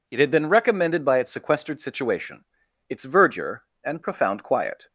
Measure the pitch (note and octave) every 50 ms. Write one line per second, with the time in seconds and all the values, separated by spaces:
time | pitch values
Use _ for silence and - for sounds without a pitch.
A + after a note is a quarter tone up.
0 | _ _ B2 A#2 D3 C3+ D3+ D#3 D3+ D3+ F#3+ A3+ A3+ B3 G#3+ F#3+ F3 E3 E3 E3+
1 | C#3+ C3+ C3 B2+ B2 - - - - - D3+ D3 - - D3+ C#3+ - C3+ - -
2 | C#3 A#2 G2 E2 - - C2 - _ _ _ _ _ _ _ _ _ _ C3 -
3 | - C3 C#3+ F#3+ F#3+ D3+ A2 F2 C#2+ D2 G#2 A#2+ _ _ _ _ _ C3+ D3+ E3
4 | - - - - B2 F#2+ G2+ G#2+ - - C3+ A#2 E2+ - - _ - _